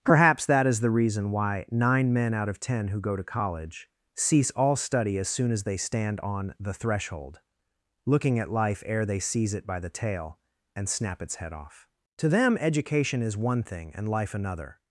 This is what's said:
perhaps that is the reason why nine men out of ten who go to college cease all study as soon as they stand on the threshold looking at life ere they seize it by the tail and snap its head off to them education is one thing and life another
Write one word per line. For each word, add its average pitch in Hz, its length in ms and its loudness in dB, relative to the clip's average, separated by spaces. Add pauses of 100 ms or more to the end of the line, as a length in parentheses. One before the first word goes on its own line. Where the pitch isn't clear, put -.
perhaps 160 440 6
that 135 180 6
is 120 160 4
the 117 80 4
reason 110 420 2
why 101 380 0
nine 123 420 4
men 120 220 2
out 107 160 0
of 98 100 -6
ten 113 280 -2
who 104 120 -2
go 101 160 -2
to 95 80 -6
college 85 640 -6 (280)
cease - 360 2
all 139 240 2
study 107 420 0
as 95 120 -2
soon 123 220 0
as 104 120 -2
they 98 140 -4
stand 107 440 -4
on 98 380 -6
the 98 140 -6
threshold 90 640 -4 (680)
looking 135 320 2
at 110 100 -4
life 107 380 0
ere 110 180 0
they 101 140 -2
seize 107 340 -2
it 101 140 -8
by 92 120 -6
the 87 120 -8
tail 87 480 -6 (360)
and 101 140 -4
snap 98 320 -6
its - 140 -8
head 82 180 -10
off 76 340 -16 (300)
to 160 120 0
them 226 300 4
education 147 640 0
is 110 160 -2
one 120 240 0
thing 82 320 -10
and 107 160 -6
life 107 240 -2
another 92 460 -6 (120)